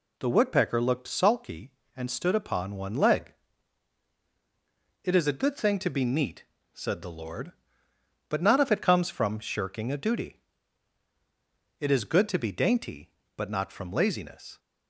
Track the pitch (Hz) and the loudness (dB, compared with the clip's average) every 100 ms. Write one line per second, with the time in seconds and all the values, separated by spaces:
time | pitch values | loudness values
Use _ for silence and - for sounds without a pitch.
0 | _ _ 127 156 254 147 113 120 120 123 | _ _ 2 2 4 4 4 2 2 0
1 | - - 196 240 - 82 113 _ _ - | -4 2 2 2 -6 -12 -12 _ _ -8
2 | 127 - 180 190 - 92 95 98 95 113 | -6 -2 0 0 -2 -4 -2 -4 -4 2
3 | 220 120 - _ _ _ _ _ _ _ | 4 2 -2 _ _ _ _ _ _ _
4 | _ _ _ _ _ _ _ _ _ _ | _ _ _ _ _ _ _ _ _ _
5 | - 180 143 135 277 - 208 202 175 135 | 0 2 2 0 -2 0 0 0 -2 0
6 | 127 143 113 - _ _ _ - - 95 | 0 0 -2 -6 _ _ _ -8 -4 -4
7 | 90 82 80 87 160 _ _ _ _ _ | -6 -10 -8 -8 -10 _ _ _ _ _
8 | _ _ _ 151 180 269 285 208 - 180 | _ _ _ 0 4 4 2 2 4 4
9 | 170 - 107 110 - - 95 - 113 143 | 2 0 0 0 -6 -4 -4 -4 -4 -2
10 | 214 226 98 _ _ _ _ _ _ _ | -2 -2 -6 _ _ _ _ _ _ _
11 | _ _ _ _ _ _ _ _ 147 135 | _ _ _ _ _ _ _ _ 2 2
12 | 110 170 214 160 107 87 147 240 - 73 | 4 2 2 0 -2 0 2 2 -2 -12
13 | - _ _ - 101 101 98 - 92 107 | -16 _ _ -8 -4 -2 -4 -6 -4 0
14 | 208 123 76 - - - _ _ | 0 -2 -10 -14 -20 -20 _ _